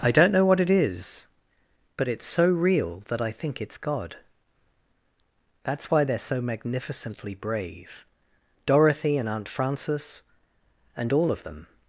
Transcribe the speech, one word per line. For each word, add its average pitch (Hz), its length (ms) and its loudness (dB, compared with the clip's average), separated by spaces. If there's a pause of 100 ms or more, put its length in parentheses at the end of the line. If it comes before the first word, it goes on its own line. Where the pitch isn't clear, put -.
"I 123 60 4
don't 165 220 6
know 190 140 4
what 190 140 4
it 180 100 0
is. 110 580 0 (680)
But 139 120 -2
it's 120 180 -6
so 170 220 2
real 165 600 2
that 117 120 -2
I 110 100 0
think 139 300 -6
it's - 160 -8
God." 120 400 -6 (1500)
"That's - 280 -4
why 151 140 4
they're 123 220 -2
so 131 140 -2
magnificently 120 920 -6
brave 98 720 -8 (580)
Dorothy 147 520 4
and 113 120 -2
Aunt 107 200 -4
Frances 143 760 -4 (720)
and 117 180 -2
all 156 180 2
of 104 140 -4
them. 78 240 -14 (200)